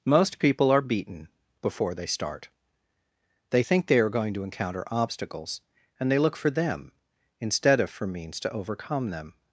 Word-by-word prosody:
Most 170 +8 +5
people 140 -2 +5
are 140 +1 +7
beaten 100 - -5 0.3
before - - -2
they - - -9
start. - - -4 1.0
They 125 - +5
think 180 +9 +2
they - - +7
are 110 -2 +4
going 110 -2 -1
to 100 -1 -5
encounter 90 -1 -5
obstacles, 115 0 -4 0.4
and 130 0 0
they 135 +1 +4
look 155 +1 +3
for 150 - +1
them 160 +3 -3 0.5
instead 115 +5 +5
of - - -2
for 105 - -6
means 85 -4 -7
to - - -3
overcome 130 -8 -4
them. 80 -1 -10
120 Hz, 170 wpm, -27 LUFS, 100-140 Hz, 1.0 s, are